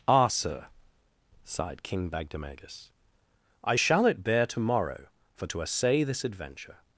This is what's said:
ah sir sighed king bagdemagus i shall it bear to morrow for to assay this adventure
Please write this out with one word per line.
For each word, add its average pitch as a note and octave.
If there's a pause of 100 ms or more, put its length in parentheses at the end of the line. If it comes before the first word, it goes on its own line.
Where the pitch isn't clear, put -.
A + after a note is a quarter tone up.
ah B2+
sir C#2+ (760)
sighed -
king F#2
bagdemagus D#2 (720)
i A#2
shall E3+
it C3
bear A#2
to -
morrow A2 (280)
for F#2
to E2
assay B2+
this C3+
adventure F2+ (180)